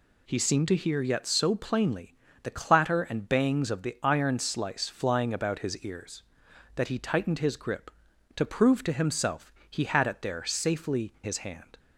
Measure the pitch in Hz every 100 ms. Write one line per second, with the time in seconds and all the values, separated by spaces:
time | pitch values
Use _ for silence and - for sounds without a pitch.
0 | _ _ - 123 - 139 160 180 165 147
1 | 127 120 - - 160 208 - 226 202 98
2 | 85 _ _ _ 123 - - 160 160 170
3 | - 113 101 131 135 143 127 98 120 -
4 | 135 147 139 123 - 120 98 - - -
5 | 127 123 120 107 104 98 101 101 107 87
6 | - - _ _ - - - - 123 127
7 | - 160 190 160 151 - - 101 - _
8 | _ _ _ - 139 - 240 254 - 135
9 | 160 - 110 80 - _ - - 147 147
10 | 120 98 107 85 - - 160 160 156 131
11 | 107 _ 107 95 101 80 - - _